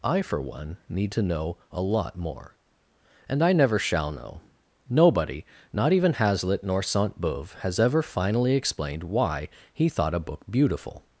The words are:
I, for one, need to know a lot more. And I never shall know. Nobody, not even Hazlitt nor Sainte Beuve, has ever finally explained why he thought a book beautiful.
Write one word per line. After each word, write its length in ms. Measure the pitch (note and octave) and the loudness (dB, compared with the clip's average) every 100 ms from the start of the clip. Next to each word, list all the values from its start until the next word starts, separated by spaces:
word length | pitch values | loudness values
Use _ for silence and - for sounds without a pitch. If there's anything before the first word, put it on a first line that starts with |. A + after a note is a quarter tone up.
I, 180 | G#2+ F#3 | 2 0
for 200 | - D#2 | 0 -4
one, 360 | C2 A1+ D2+ F2 - | -4 -8 -10 -12 -6
need 220 | F2 G2+ | -2 0
to 80 | A2+ | 0
know 360 | F#2+ D#2+ D#2+ - _ | 0 0 -2 -6 _
a 100 | F2 | -4
lot 360 | F#2+ G#2+ E2+ F2 | 0 0 -2 -6
more. 400 | E2+ - - _ _ _ _ _ _ _ - | -6 -6 -14 _ _ _ _ _ _ _ -4
And 140 | C#3 | 0
I 100 | E3 | 4
never 260 | F3+ C3 G#2+ | 6 4 4
shall 320 | - E2 D2+ | 2 0 0
know. 300 | D2 A1 - - _ _ _ - | -6 -10 -16 -20 _ _ _ -2
Nobody, 560 | B2 E3+ F#2 D#2 C#2+ - - - | 6 6 6 -2 -6 -12 -20 -6
not 220 | - B2+ | 0 2
even 200 | F#3 F3 | 4 2
Hazlitt 500 | C3 G#2+ F#2+ F#2 G2 | 2 2 2 0 -2
nor 200 | G2 F#2+ | 0 -2
Sainte 380 | - G2+ G#2 - | 0 0 0 -2
Beuve, 320 | E2 B1+ F2 - | -4 -4 -8 -6
has 180 | F#2+ F2 | -4 2
ever 220 | A#2+ D3+ | 2 2
finally 540 | D3+ - F#2+ A2+ B2 | -2 -2 0 2 2
explained 480 | C3+ - - C#2+ D#2 | 0 -2 -4 -6 -6
why 440 | E2+ G#2+ G#2+ D2 D#2 - - | -4 -2 0 -2 -8 -14 -20
he 140 | - D#3+ | -2 0
thought 260 | - D#2 | 2 0
a 60 | E2 | 0
book 220 | D#2 D#2 - | -4 -10 -4
beautiful. 560 | A#2 C#3 D2 - - _ _ | 0 2 0 -6 -14 _ _